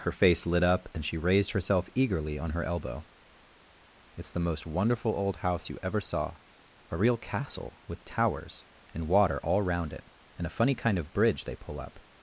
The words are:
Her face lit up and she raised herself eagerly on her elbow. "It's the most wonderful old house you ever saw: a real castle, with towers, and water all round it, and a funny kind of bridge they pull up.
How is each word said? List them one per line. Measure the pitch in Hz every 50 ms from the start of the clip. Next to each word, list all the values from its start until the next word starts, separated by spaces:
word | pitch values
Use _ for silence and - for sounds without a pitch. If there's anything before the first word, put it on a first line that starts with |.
Her | - 90
face | - - 104 92 85 - -
lit | 85 85 87 87
up | 90 90 90 - - -
and | 82 76
she | - -
raised | 80 76 87 95 101 98 -
herself | - 98 - - 101 90 87 - -
eagerly | 127 135 117 98 80 76 78 76 73
on | 78 85
her | 73 85 73
elbow. | - 87 82 73 65 60 71 78 - - - - - - - - - - - - - - - - - - - - - -
"It's | - - -
the | - 87
most | 85 85 80 - -
wonderful | 82 76 87 101 113 123 - - 117 95
old | - 101 98 95
house | - - 92 87 87 - -
you | - - -
ever | 92 90 104
saw: | - - - 80 76 78 78 - - - - - - - - - - -
a | -
real | 82 101 120 120
castle, | 113 - - 101 101 139 - - - - - - - -
with | - 85 - -
towers, | - - - 117 107 78 69 - 82 - - - - - - - - -
and | 85 82
water | 76 90 101 101 82 76 69
all | - - 90 104
round | 101 90 87 87 82 76
it, | 78 - - - - - - - -
and | - 85
a | 82
funny | - - 117 135 131
kind | - - 117 101 90
of | 78 73
bridge | - 101 110 117 82 69 -
they | - 64
pull | - - - 76 71
up. | 64 - - - - - - -